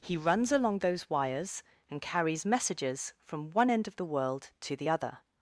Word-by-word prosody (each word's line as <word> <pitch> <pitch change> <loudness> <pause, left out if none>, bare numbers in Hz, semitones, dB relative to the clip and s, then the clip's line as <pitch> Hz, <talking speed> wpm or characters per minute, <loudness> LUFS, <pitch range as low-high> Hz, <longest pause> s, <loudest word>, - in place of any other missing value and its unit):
He 175 - -3
runs 170 - +3
along 230 -8 +4
those 180 -2 0
wires, 140 +3 -1 0.3
and 145 0 -8
carries 160 0 0
messages 185 - 0
from 155 -1 -9
one 240 +6 +5
end 225 -3 +2
of 210 - -11
the 180 - -3
world 135 -4 -2
to 140 - -4
the 145 +3 -3
other. 160 0 0
170 Hz, 190 wpm, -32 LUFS, 145-200 Hz, 0.3 s, one